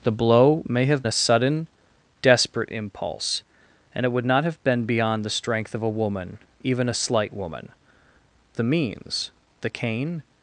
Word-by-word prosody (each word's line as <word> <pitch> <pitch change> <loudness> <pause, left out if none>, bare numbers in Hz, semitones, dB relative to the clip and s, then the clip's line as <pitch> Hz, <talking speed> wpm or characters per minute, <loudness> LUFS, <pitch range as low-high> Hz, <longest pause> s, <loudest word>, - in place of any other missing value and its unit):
The 120 - +2
blow 120 +7 +5
may 125 +1 +1
have 140 -3 +1
a 110 - 0
sudden, 130 +8 +3 0.5
desperate - - +4
impulse, 105 -3 -4 0.5
and 125 - -1
it 125 - 0
would 125 0 -1
not 130 +3 +3
have 170 -1 -4
been 125 -3 +1
beyond 110 -2 0
the 105 - -5
strength 110 -1 -2
of 115 - -5
a 115 - 0
woman, 105 -3 -4 0.2
even 125 -1 0
a 120 - -1
slight 110 -2 0
woman. 95 -6 -10 0.9
The 120 - -1
means, 135 - -2 0.3
the - - -3
cane?" 135 +7 -5
120 Hz, 160 wpm, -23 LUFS, 110-130 Hz, 0.9 s, blow